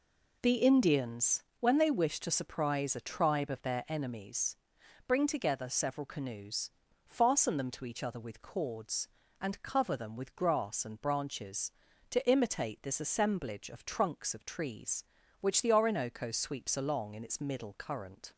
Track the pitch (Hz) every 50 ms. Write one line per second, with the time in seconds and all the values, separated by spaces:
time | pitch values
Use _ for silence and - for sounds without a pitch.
0 | _ _ _ _ _ _ _ _ - 240 247 - - 262 269 262 226 170 147 139
1 | 123 117 117 120 - - - - _ _ _ _ - 233 262 302 311 320 277 185
2 | 165 151 - - - 170 - - 147 - - - 151 143 143 143 143 135 - 120
3 | - - - - 175 156 151 147 143 - 139 - - 131 123 123 - - 160 151
4 | 139 123 120 110 98 107 117 - - - - _ _ _ _ _ - - - -
5 | _ - 247 269 294 285 - - - 156 139 - 127 123 - - - 135 - -
6 | 143 - - 156 135 127 113 104 101 104 107 - - - _ _ _ _ _ _
7 | _ _ - - 233 240 277 - - - 160 143 131 127 - - 131 120 120 -
8 | 147 123 110 120 113 117 110 - - - - 190 160 127 113 113 110 - - -
9 | - - _ _ _ _ _ _ - 196 196 - - - - 269 254 - 151 113
10 | 117 107 110 117 135 - _ - 175 175 151 131 107 101 - - - 110 110 110
11 | - 147 143 143 143 143 - - 107 98 98 - - - _ _ _ _ _ _
12 | _ _ - 247 - 247 262 277 262 - - - 131 110 107 _ - 135 - -
13 | 151 - - - 208 214 208 180 - 117 104 101 - - - - - - - -
14 | 208 175 - _ - - - - _ - - - 165 135 110 - - - - -
15 | - _ _ _ _ _ _ _ - 196 190 - - 233 220 220 220 226 214 165
16 | 127 120 - - 131 117 113 - - - 147 127 - - - 139 135 143 151 127
17 | 107 104 104 110 117 - - - 147 143 135 123 117 104 101 - - - 147 120
18 | 98 95 98 _ - - _